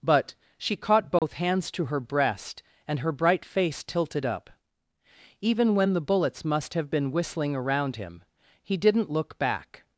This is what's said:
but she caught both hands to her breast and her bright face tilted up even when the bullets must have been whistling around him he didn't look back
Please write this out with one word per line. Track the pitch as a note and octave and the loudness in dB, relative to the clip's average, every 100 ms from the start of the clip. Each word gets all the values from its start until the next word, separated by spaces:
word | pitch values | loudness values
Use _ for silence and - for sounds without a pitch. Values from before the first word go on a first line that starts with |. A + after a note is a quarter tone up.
but | C#3 D3 - - _ _ | 4 2 2 -16 _ _
she | - | -6
caught | G#3 - G#3+ G#3+ | -6 2 2 4
both | F3 D#3+ | 0 0
hands | - F3 F#3 - | -2 0 0 -2
to | - | -4
her | C#3 C#3+ | -2 -2
breast | A#2+ C#3+ C3 G2+ - - _ _ - | -2 0 2 0 -10 -16 _ _ -6
and | C#3+ | -2
her | D#3+ | -2
bright | C#3+ E3 F#3 | 2 2 2
face | - F#3+ F3 - | -2 -2 0 -2
tilted | - E3+ D#3+ D3 | -6 -4 -2 -2
up | C3+ F#2+ - - _ _ _ _ _ - - _ | -2 -4 -8 -20 _ _ _ _ _ -20 -20 _
even | A3 A3+ A#3 | -2 2 4
when | G3+ G3 | 4 2
the | F3+ | 2
bullets | D3 G3 D3 - | 2 2 2 -2
must | D#3 D3+ - | -2 -2 -2
have | E3+ C#3+ | -4 -2
been | D3+ C#3 | 0 0
whistling | D#3 E3+ E3 D3 | -2 -2 -2 -2
around | C#3 B2+ C#3 C#3 | -2 0 0 0
him | A#2 F2+ F2 _ _ _ _ | -4 -10 -12 _ _ _ _
he | - F#3+ | -6 2
didn't | G#3 G#3+ G#3 | 4 4 0
look | D3+ D#3 - | -2 -4 -2
back | C3 G2 - - _ | -2 -2 -8 -20 _